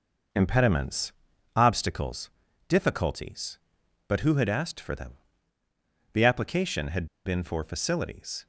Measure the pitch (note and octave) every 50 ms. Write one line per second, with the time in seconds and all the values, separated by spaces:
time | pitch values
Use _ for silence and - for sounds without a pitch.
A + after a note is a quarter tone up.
0 | _ _ _ _ _ _ _ G2+ F#2+ - - B2+ B2+ A2+ E2+ C#2+ C2+ C2+ - -
1 | - - _ _ _ _ _ _ _ _ _ A2+ A#2 A#2+ G#2+ - - - - -
2 | D2+ B1+ A#1 - - - _ _ _ _ _ _ _ _ D#3+ F#3+ - - - -
3 | F#2 D2+ - - - - - - - - - _ _ _ _ _ _ _ _ _
4 | _ _ G2+ G2 G#2+ D3+ D#3 C#3 A#2+ G2 G#2 B2+ E3 - - - - - C#2+ -
5 | - A#1+ B1 _ _ _ _ _ _ _ _ _ _ _ _ _ _ _ _ _
6 | _ _ _ A2 A2+ B2 B2 - A#2 - - F3 F#3+ - - - D2 C#2+ D#2+ F#2
7 | E2+ D#2+ _ _ _ F#2 F2+ F2+ F2 - E2+ D#2+ D#2 - - - - - E3+ E3+
8 | G2+ - - - - - - - -